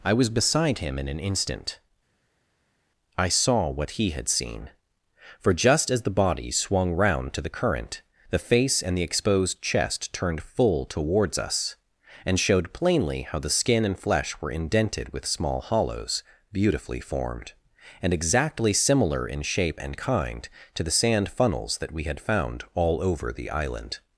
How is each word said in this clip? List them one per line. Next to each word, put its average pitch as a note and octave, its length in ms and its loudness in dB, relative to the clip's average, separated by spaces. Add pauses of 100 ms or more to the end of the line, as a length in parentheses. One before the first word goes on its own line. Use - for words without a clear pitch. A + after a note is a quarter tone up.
I G2 100 4
was A#2+ 160 4
beside B2+ 500 2
him C2+ 180 -4
in C#2 100 -4
an C#2+ 120 -4
instant. D#2 600 -4 (1400)
I F#2 120 2
saw G#2 400 2
what C#2+ 220 -4
he G#2+ 180 0
had C2 180 -6
seen. A1+ 440 -4 (680)
For G2 140 4
just B2+ 360 4
as B2+ 120 0
the G#2+ 100 0
body F2+ 400 2
swung F#2 420 0
round D#2+ 400 2
to - 80 -4
the D#2 80 -6
current C2 520 -4 (300)
the F2+ 80 0
face B2+ 420 2
and F2+ 160 0
the F2+ 40 0
exposed F#2+ 600 2
chest - 520 -2
turned E2 280 -2
full F2+ 440 2
towards F2 520 0
us, - 380 -4 (500)
and F#2 140 2
showed F#2 320 2
plainly G2+ 520 0
how - 160 -6
the D2 100 -4
skin A2+ 340 2
and G2 160 0
flesh E2 420 0
were D2+ 100 -4
indented E2 600 0
with C2+ 140 -8
small C2+ 340 -2
hollows, A#1+ 640 -2 (300)
beautifully F#2 480 0
formed, A#1+ 500 -6 (500)
and F2+ 120 2
exactly A2+ 580 2
similar F2 560 4
in C#2+ 140 -6
shape E2 400 0
and C#2 180 -8
kind B1 500 -2 (280)
to - 80 -4
the - 80 -2
sand G#2+ 400 2
funnels C2+ 480 0
that C2+ 120 -8
we D#2+ 120 -6
had D2 180 -4
found C2+ 440 -2 (100)
all E2 260 2
over D2 320 0
the B1 160 -8
island. B1 500 -4 (180)